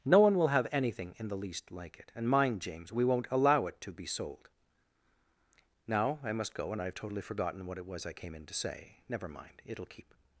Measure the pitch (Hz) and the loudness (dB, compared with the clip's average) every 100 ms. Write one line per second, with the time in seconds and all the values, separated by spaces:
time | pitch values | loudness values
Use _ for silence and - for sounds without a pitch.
0 | 139 185 208 190 156 139 123 139 127 104 | 8 8 8 6 4 4 2 2 0 -2
1 | 87 - 110 98 98 85 - 90 87 - | -10 -6 -6 -4 -4 -8 -10 -10 -10 -14
2 | - 120 117 139 135 107 90 82 85 110 | -14 -4 2 4 4 0 -6 -8 -6 0
3 | 123 123 117 131 139 147 90 - - 90 | 2 2 2 4 6 6 2 -6 -12 -10
4 | 85 - 82 69 - _ _ _ _ _ | -8 -6 -6 -8 -18 _ _ _ _ _
5 | _ _ _ _ _ _ _ _ - 107 | _ _ _ _ _ _ _ _ -2 2
6 | 117 151 127 113 104 - 78 104 92 - | 2 0 -4 -4 -4 -4 -4 -2 -4 -6
7 | 107 101 - 101 87 92 90 92 90 90 | -6 -6 -6 -4 -2 -4 -8 -8 -8 -8
8 | 85 - 87 80 76 - - 67 82 - | -8 -8 -10 -10 -10 -6 -6 -8 -14 -20
9 | - 120 85 73 - - - 110 90 - | -8 -8 -6 -10 -14 -18 -12 -10 -10 -14
10 | - - _ _ | -20 -20 _ _